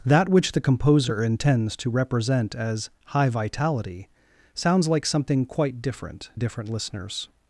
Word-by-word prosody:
That 150 +8 +5
which 185 -2 +4
the 155 - +1
composer 135 -4 +3
intends 115 -1 +1
to 125 - -4
represent 125 -2 0
as 110 -2 -4 0.2
"high 140 -2 +2
vitality" 110 - -3 0.5
sounds 175 0 +3
like 160 -3 +1
something 140 -4 +1
quite 135 -2 -2
different 120 -3 -9
different 115 -1 -6
listeners. 105 -3 -6
125 Hz, 135 wpm, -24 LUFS, 110-145 Hz, 0.5 s, That